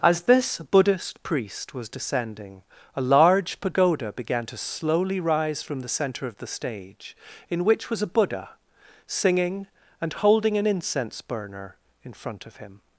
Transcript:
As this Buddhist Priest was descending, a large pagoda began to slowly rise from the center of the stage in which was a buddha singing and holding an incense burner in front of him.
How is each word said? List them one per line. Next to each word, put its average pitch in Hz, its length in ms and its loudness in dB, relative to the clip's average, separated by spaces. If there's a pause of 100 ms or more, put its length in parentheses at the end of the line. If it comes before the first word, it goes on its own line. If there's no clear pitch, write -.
As 170 200 4
this 254 340 4 (140)
Buddhist 196 500 4
Priest - 540 -6
was 117 120 -8
descending, 107 760 -6 (320)
a 135 60 -4
large 160 600 4
pagoda 160 500 0
began 120 360 -4
to 113 100 -14
slowly 180 640 -2
rise 156 420 0
from 139 180 -6
the 123 100 -8
center 131 360 -4
of 113 120 -8
the 120 80 -8
stage 104 680 -10 (360)
in 175 160 0
which 220 240 2
was 202 120 -2
a 208 40 0
buddha 131 420 0 (580)
singing 185 600 0 (340)
and 160 140 -4
holding 208 420 4
an 208 100 2
incense 165 540 -2
burner 98 560 -8 (260)
in 123 120 -14
front 107 320 -10
of 110 100 -18
him. 98 240 -18 (180)